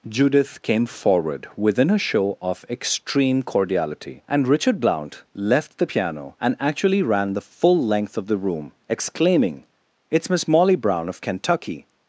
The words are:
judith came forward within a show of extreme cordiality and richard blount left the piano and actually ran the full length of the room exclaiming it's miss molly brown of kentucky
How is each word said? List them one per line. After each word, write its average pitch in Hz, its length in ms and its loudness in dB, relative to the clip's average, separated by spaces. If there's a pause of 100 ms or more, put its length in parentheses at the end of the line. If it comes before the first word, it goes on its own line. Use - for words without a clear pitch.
judith 135 540 2
came 113 240 0
forward 80 680 0
within 107 360 2
a 208 80 2
show 98 420 -2
of 92 260 -4
extreme 131 760 -2
cordiality 85 840 -2
and 139 200 0
richard 165 320 2
blount 82 440 -2 (120)
left 110 420 0
the - 80 2
piano 80 560 -4
and 123 180 0
actually 190 440 0
ran 101 320 0
the 101 100 -4
full 170 420 2
length 104 320 0
of 98 100 -6
the 104 100 0
room 85 340 -4 (160)
exclaiming 120 760 0 (440)
it's 160 200 -2
miss 180 180 -2
molly 175 300 4
brown 90 320 -2
of - 100 -12
kentucky 92 680 -4 (180)